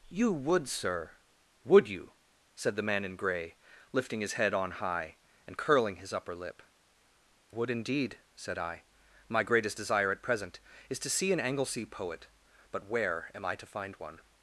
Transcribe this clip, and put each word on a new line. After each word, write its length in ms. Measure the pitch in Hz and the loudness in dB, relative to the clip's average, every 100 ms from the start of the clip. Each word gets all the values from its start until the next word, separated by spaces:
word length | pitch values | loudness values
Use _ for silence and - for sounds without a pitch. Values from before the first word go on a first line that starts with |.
| - | -8
"You 260 | 175 240 | 2 2
would, 340 | 160 135 180 135 | 2 2 2 2
sir, 440 | - 98 87 80 - _ _ _ _ | -4 -2 -2 -6 -14 _ _ _ _
would 240 | 113 196 107 | 8 8 8
you?" 260 | 92 73 _ _ _ _ | -8 -12 _ _ _ _
said 200 | - 123 | -4 -2
the 80 | 104 | 0
man 220 | 107 101 | 0 0
in 100 | 98 | -2
grey, 400 | 92 98 90 82 - - - - | -2 -2 -2 -4 -12 -20 -20 -4
lifting 300 | 131 127 113 | -2 -2 -4
his 120 | 101 | -4
head 200 | - 104 | 2 2
on 180 | 98 92 | 2 -2
high, 460 | 87 98 85 80 - _ _ | -2 -2 -2 -4 -12 _ _
and 120 | - 92 | -12 -6
curling 400 | - 143 110 90 | 2 4 4 -4
his 140 | 98 | -6
upper 220 | 98 - | -6 -6
lip. 300 | 87 87 - - _ _ _ _ _ _ _ _ | -8 -8 -12 -20 _ _ _ _ _ _ _ _
"would, 200 | 113 120 | -4 -2
indeed," 500 | 117 110 143 120 - _ - | -2 0 0 -2 -6 _ -14
said 220 | - 92 | -8 -4
I, 260 | 85 82 _ _ - - - | -6 -8 _ _ -20 -20 0
"my 160 | 113 | 0
greatest 340 | 104 117 104 | 6 4 4
desire 360 | - 104 107 98 | -4 0 2 2
at 120 | 98 | 0
present 360 | - 113 92 - - - - | 0 -2 -2 -12 -20 -20 -10
is 100 | 135 | -6
to 100 | 147 | -2
see 220 | - 190 | 0 2
an 60 | 175 | 2
Anglesey 460 | 123 139 131 127 | 0 -2 -2 -4
poet, 440 | 107 - 90 80 - _ _ - - | -6 -6 -6 -6 -14 _ _ -20 -8
but 140 | 101 | -8
where 460 | 98 117 98 82 80 | -2 0 0 -2 -6
am 120 | 104 | -6
I 100 | 92 | -4
to 100 | 92 | -6
find 300 | 104 104 98 | -8 -8 -8
one?" 260 | 95 78 80 - _ | -10 -14 -14 -20 _